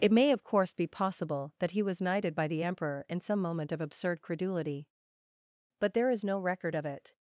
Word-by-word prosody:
It 210 - +7
may 255 +6 +9
of 260 - +2
course 195 -4 +3
be 175 - 0
possible 160 -8 -2
that 180 -2 0
he 210 +3 +2
was 190 -3 -2
knighted 185 -1 +1
by 155 0 +1
the 160 +1 -1
Emperor 160 -6 -3
in 170 +1 -3
some 205 +3 0
moment 165 -4 -2
of 165 0 -2
absurd 165 +2 -3
credulity; 165 -5 -3 0.9
but 205 -2 +2
there 240 +2 +4
is 240 -5 +1
no 195 -1 0
record 180 -2 -1
of 155 -2 -2
it. 140 -1 -10
175 Hz, 215 wpm, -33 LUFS, 160-195 Hz, 0.9 s, may